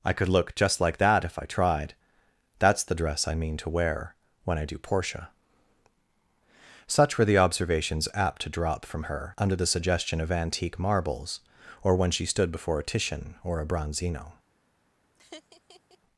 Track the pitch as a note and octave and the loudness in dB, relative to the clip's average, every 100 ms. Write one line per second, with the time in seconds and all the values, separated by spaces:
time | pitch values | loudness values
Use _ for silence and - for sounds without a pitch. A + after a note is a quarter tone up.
0 | - F#2 F#2 F#2 - - G2 - E2+ - | 0 0 4 2 2 0 2 4 0 4
1 | G2 G#2 E2+ - - - F2+ D#2 D2+ - | 4 4 0 -10 -8 0 2 2 -4 -14
2 | _ _ _ _ _ _ F#2+ G#2 - E2+ | _ _ _ _ _ _ 4 4 -2 -2
3 | D#2+ D2 - D#2+ D#2+ D#2 - E2 E2+ D2+ | -2 -2 -2 -2 -4 -6 -4 0 0 -2
4 | - _ _ _ - E2 D2+ - - G2 | -8 _ _ _ -4 -2 -4 -8 -2 -2
5 | F2+ - D#2+ _ _ _ _ _ _ _ | -2 -10 -16 _ _ _ _ _ _ _
6 | _ _ _ _ _ _ - - - - | _ _ _ _ _ _ -20 -20 -2 4
7 | C#3+ - G#2+ G2 F#2 - F2 D#2+ - D#2 | 4 4 6 8 6 4 0 0 0 -4
8 | - G#2 F#2 - D2+ E2+ E2 - - E2 | -2 -2 -2 -2 -8 -4 -2 -4 -6 -8
9 | D#2 C#2+ F2 - G2+ F#2 F2 F2 F2 F2 | -6 -8 -10 -2 0 0 0 0 0 0
10 | - D#2+ D#2+ E2+ E2 - E2+ - F#2 G2+ | 0 -2 0 0 -2 -4 -6 -4 0 0
11 | D#2 A#1+ - - _ _ - - G2 F#2 | 0 -6 -8 -12 _ _ -20 -4 2 4
12 | F2+ - F2 - F2+ D#2+ - D2+ - - | 4 0 -2 0 0 0 -2 -2 -2 -4
13 | - C#2+ C2+ - F2+ E2 D2+ F2 D2+ D2+ | -4 -6 -12 -12 -6 -4 -2 -2 -2 -4
14 | F2 D2+ - - _ _ _ _ _ _ | -4 -6 -10 -20 _ _ _ _ _ _
15 | _ _ _ D#4 _ E4 _ F4 _ _ | _ _ _ -20 _ -20 _ -20 _ _
16 | _ | _